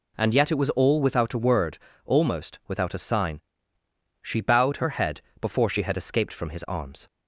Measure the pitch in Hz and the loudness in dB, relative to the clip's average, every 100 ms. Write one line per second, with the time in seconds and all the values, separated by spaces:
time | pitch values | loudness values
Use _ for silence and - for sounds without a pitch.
0 | _ - 113 120 147 143 135 - 131 151 | _ -2 2 4 2 2 0 4 4 4
1 | 135 123 117 120 120 117 82 - - _ | 2 2 0 0 2 2 0 -6 -20 _
2 | - 143 160 82 - - - 98 90 92 | 0 2 2 -2 -6 -14 -8 -4 -2 -4
3 | - 110 87 76 _ _ _ _ _ _ | -2 0 0 -4 _ _ _ _ _ _
4 | _ _ - 113 107 120 131 143 151 - | _ _ -6 -4 2 4 4 0 -4 -2
5 | 87 76 _ _ 107 - 110 - 98 92 | -4 -4 _ _ -4 0 0 0 -2 -2
6 | - - 107 - 85 80 - 87 69 67 | -2 -2 -4 -6 -6 -6 -6 -6 -8 -12
7 | - _ | -18 _